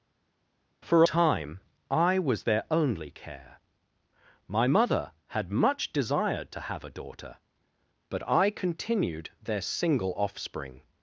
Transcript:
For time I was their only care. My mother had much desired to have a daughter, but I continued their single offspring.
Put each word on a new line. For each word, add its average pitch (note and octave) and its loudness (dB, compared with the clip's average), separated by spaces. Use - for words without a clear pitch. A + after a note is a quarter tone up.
For E3 6
time G2 2
I F3 2
was C#3 0
their G#2+ 2
only A#2+ 0
care. - -16
My A2+ 2
mother D3 2
had G2 -2
much G#3 0
desired C#3 -2
to - -8
have E2+ -8
a C#2 -12
daughter, C2+ -12
but F#2+ -2
I F3 4
continued E3 -2
their G#2+ -2
single A#2+ 0
offspring. C#2+ -6